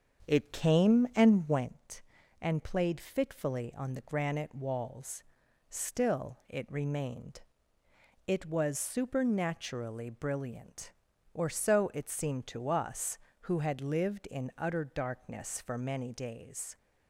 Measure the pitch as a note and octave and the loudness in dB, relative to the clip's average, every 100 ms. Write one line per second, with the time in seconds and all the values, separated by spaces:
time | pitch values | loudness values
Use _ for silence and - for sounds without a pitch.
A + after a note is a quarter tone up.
0 | _ _ - D3 - - D#3+ D#3+ G3 A#3 | _ _ 2 2 2 0 6 8 8 6
1 | B3 - A3+ G3+ D3+ C#3+ B2 - - - | 4 8 8 8 4 0 0 -10 -18 -18
2 | - - _ _ E3 D#3 - F#3 F3 D#3+ | -18 -20 _ _ -2 -2 0 0 0 0
3 | - - C4+ - D3 B2+ A#2+ - C3+ B2+ | -4 -2 -2 -2 -4 -2 -6 -6 -6 -6
4 | - D3 C#3+ D3 D3+ C#3 C3+ B2+ C3 C3 | -4 -2 0 -2 -4 -6 -4 -4 -4 -10
5 | - - - _ _ _ _ - - - | -12 -14 -16 _ _ _ _ -8 -6 0
6 | B3 E3+ - B2 _ C3+ - C#3+ C#3+ C#3+ | 2 2 -2 -12 _ -8 -4 -2 -2 -2
7 | C3 A#2+ - - - _ _ _ _ _ | -4 -6 -12 -16 -20 _ _ _ _ _
8 | _ _ - F#3+ D#3+ D#3+ D3+ C#3+ - - | _ _ -2 -2 0 2 2 0 -2 -2
9 | B3+ C4+ B3+ G3+ E3+ - - B2 A#2 A2+ | 0 2 2 2 0 -2 -6 -6 -6 -6
10 | A#2 A2+ C#3+ C#3 C3 A2+ - - - _ | -8 -4 -2 -2 -4 -10 -14 -16 -16 _
11 | _ _ _ - E3 - - G#3 G3 D3 | _ _ _ -4 -2 0 4 4 4 -4
12 | - - D#3 C3 - A#2 B2+ E3 A#2 - | -6 -4 -2 -2 -6 -6 0 0 -2 -4
13 | - - - _ - F3 D3+ C3+ C#3 D#3 | -6 -6 -14 _ -2 0 0 -2 -2 0
14 | F#3+ G3+ - C#3 B2+ - E3 E3+ C#3+ - | 0 -4 -8 -6 -6 -4 -4 -2 -4 -4
15 | B2+ B2 - A2 G#2+ - - A#2+ C3 C3+ | -4 -6 -10 -10 -8 -8 -6 -4 -4 -4
16 | B2 A#2+ B2 A2+ - - - - _ _ | -6 -6 -8 -8 -12 -10 -10 -12 _ _